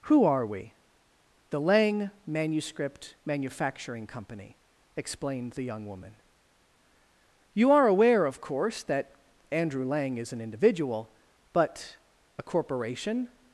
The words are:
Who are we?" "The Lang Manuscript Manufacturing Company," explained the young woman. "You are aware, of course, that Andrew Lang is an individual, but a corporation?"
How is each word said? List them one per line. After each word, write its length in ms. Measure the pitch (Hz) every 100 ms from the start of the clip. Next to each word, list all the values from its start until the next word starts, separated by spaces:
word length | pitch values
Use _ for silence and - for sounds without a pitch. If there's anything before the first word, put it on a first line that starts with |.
Who 200 | - 302
are 220 | 185 135
we?" 280 | 113 101 104 _ _ _ _ _ _ _ _
"The 120 | 147
Lang 500 | 156 208 214 208 202 -
Manuscript 880 | - 156 156 156 - - 143 - - _
Manufacturing 840 | - 143 135 - 143 - - 117 107
Company," 500 | 123 101 110 104 - _ _ _
explained 580 | - - - 139 131 120
the 100 | 123
young 220 | 123 110
woman. 300 | 104 95 104 107 _ _ _ _ _ _ _ _ _ _ _ _ _
"You 180 | 202 254
are 160 | 285 247
aware, 380 | 190 233 226
of 160 | 147 131
course, 420 | - 135 202 -
that 300 | - 139 - _ _ _ _
Andrew 340 | 160 165 135
Lang 320 | 131 147 139 120
is 140 | 117
an 100 | 120
individual, 720 | 113 107 208 175 139 110 113 _ _ _ _
but 440 | 175 151 - - - _ _ _ -
a 60 |
corporation?" 840 | - 170 147 131 113 127 208 240 247 _ _